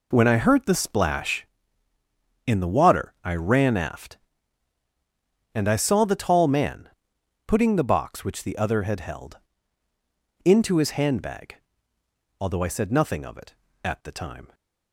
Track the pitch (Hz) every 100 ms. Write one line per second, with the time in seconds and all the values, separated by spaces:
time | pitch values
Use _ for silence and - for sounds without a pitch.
0 | _ 123 117 113 143 277 - 180 - 107
1 | 82 69 - - - _ _ _ _ _
2 | _ _ _ _ - 104 90 110 170 85
3 | - _ 90 85 85 127 135 104 80 -
4 | - - _ _ _ _ _ _ _ _
5 | _ _ _ _ _ 113 101 107 - 208
6 | 220 196 - 175 160 143 110 127 - _
7 | _ _ _ _ - 214 226 196 127 90
8 | 64 - 98 - - - 107 110 98 101
9 | 82 69 65 - _ _ _ _ _ _
10 | _ _ _ _ 170 214 214 170 147 -
11 | 147 120 67 - - - _ _ _ _
12 | _ _ _ _ 98 90 90 - 98 135
13 | 156 156 135 - - _ _ _ - 78
14 | - - 87 62 - _ _ _ _